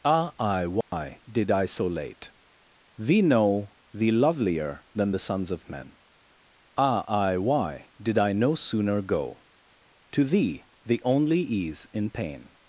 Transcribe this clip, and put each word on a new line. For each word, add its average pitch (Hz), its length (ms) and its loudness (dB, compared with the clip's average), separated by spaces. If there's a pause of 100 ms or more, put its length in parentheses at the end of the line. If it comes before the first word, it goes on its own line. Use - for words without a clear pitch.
Ah 160 360 2
I 98 260 0
why 131 540 -4 (120)
did 107 200 0
I 98 160 2
so - 180 -4
late 80 460 -6 (680)
Thee 143 240 2
know, 104 480 4 (240)
Thee 110 180 2
lovelier 104 720 0 (120)
than 101 160 0
the 95 100 -2
sons 95 320 -4
of 85 160 -8
men? 67 240 -14 (840)
Ah 131 280 2
I 98 300 2
why 95 520 -2 (140)
did 110 160 0
I 101 140 2
no 123 240 2
sooner 104 460 0
go 82 380 -4 (720)
To 143 120 2
Thee, 135 400 0 (220)
the 113 180 0
only 151 360 2
ease 98 520 -4
in 107 180 -2
pain 71 400 -8 (180)